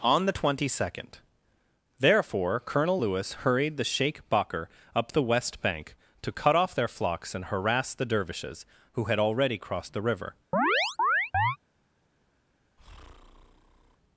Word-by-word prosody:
On 175 - +5
the 195 - +2
Twenty 145 -5 0
second, - - -5 0.8
therefore, 95 +6 +4
Colonel 150 +9 0
Lewis 95 - -2
hurried 140 +4 +1
the 120 - 0
Sheikh 140 +6 0
Bakr - - 0 0.3
up 115 0 -1
the 155 - +3
west 120 0 0
bank 80 -5 -3 0.3
to - - -5
cut 150 +1 +3
off 180 +2 +3
their 120 - +1
flocks 85 -6 -4
and 95 -1 -7
harass 110 +8 0
the 130 - -3
Dervishes 105 -8 -4 0.2
who 115 - -3
had 115 0 +1
already 110 +3 +2
crossed - - -8
the - - -4
river. - - -3
120 Hz, 125 wpm, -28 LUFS, 105-145 Hz, 0.8 s, On